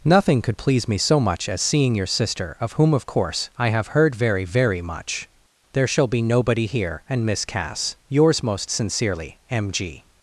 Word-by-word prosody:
Nothing 170 - +5
could 110 0 -3
please 130 -5 +1
me 105 -3 0
so 150 - +4
much 100 -10 -1
as 90 - -4
seeing 140 -5 +3
your 95 -4 -1
sister, - - -2
of 115 - -5
whom 155 0 +4
of 135 - +1
course - - -2
I 120 -1 +1
have 110 -2 -1
heard 155 -1 +4
very 105 -5 0
very 95 -1 +1
much. 85 -2 -7 0.5
There 135 -1 +2
shall 145 +2 +2
be 120 0 -1
nobody 115 0 +2
here 95 - -4
and 125 -4 -1
Miss 105 -3 -1
Cass. - - -4
Yours 155 +2 +4
most 100 -4 -3
sincerely, 95 -5 -2
M. 105 -5 -2
G. 85 -6 -5
115 Hz, 195 wpm, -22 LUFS, 95-135 Hz, 0.5 s, Nothing